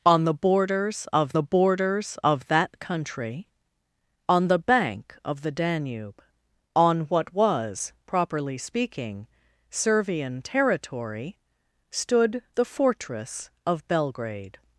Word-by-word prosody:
On 170 -1 +7
the 160 0 +3
borders 195 +5 +1
of 150 -1 +2
the 160 - +2
borders 190 +5 +2
of 145 -3 +2
that 160 +3 +2
country, 150 - -7 0.8
on 180 0 +5
the 185 -1 +5
bank 245 +9 +1
of 145 -1 -5
the 155 -1 -3
Danube, 140 -11 -4 0.5
on 165 0 +5
what 160 +2 -1
was, 180 - +1
properly 155 -7 -2
speaking 125 - -5 0.4
Servian 175 - 0
territory, 145 - -2 0.5
stood 240 0 +2
the 245 - +3
fortress 245 - -2 0.2
of 170 -3 -1
Belgrade. 115 - -3
165 Hz, 110 wpm, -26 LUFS, 135-195 Hz, 0.8 s, On